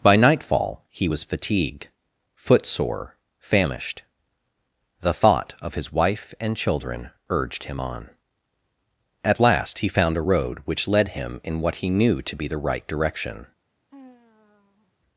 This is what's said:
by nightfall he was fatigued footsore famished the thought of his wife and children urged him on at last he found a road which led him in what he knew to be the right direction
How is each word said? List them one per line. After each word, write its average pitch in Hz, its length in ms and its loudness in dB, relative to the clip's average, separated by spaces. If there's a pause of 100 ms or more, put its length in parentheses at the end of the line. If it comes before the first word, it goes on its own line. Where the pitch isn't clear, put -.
by 101 120 8
nightfall 107 720 2
he - 180 -2
was 78 200 0
fatigued 78 640 -2 (460)
footsore - 840 0 (220)
famished 78 640 -2 (960)
the 87 120 0
thought 90 480 2
of 85 140 -10
his 78 160 -8
wife 87 480 -2
and 110 160 -4
children 64 540 -4 (200)
urged 69 360 -4
him 67 160 -6
on 60 320 -8 (1120)
at 107 140 2
last 113 400 4
he 104 80 -2
found 82 300 2
a 80 100 -2
road 69 400 0
which 80 240 -4
led 104 200 2
him 62 360 -10
in 80 160 -4
what 80 160 -2
he 95 120 -4
knew 95 340 2
to - 140 -8
be 73 120 -6
the 78 80 -4
right 69 300 -4
direction 76 600 -4 (1700)